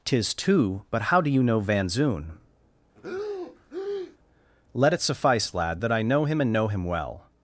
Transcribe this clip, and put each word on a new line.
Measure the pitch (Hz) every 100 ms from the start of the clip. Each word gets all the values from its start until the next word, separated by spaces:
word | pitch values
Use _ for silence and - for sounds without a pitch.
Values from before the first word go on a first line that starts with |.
"'Tis | - 127 101
two, | - - 196 104 95 -
but | 113
how | 107 180
do | 151
you | 135
know | 123 113
Van | 98 101 95
Zoon?" | 104 147 85 80 80 _ _ _ _ _ _ - 370 415 392 339 - _ 320 392 403 349 _ _ _ _ _ _
"Let | 120 143
it | 170
suffice, | - 143 151 117 -
lad, | 90 82 85
that | 113
I | 113
know | 110 143
him | 151 156
and | 127
know | 110 110
him | 101
well. | 87 85 67 57 - _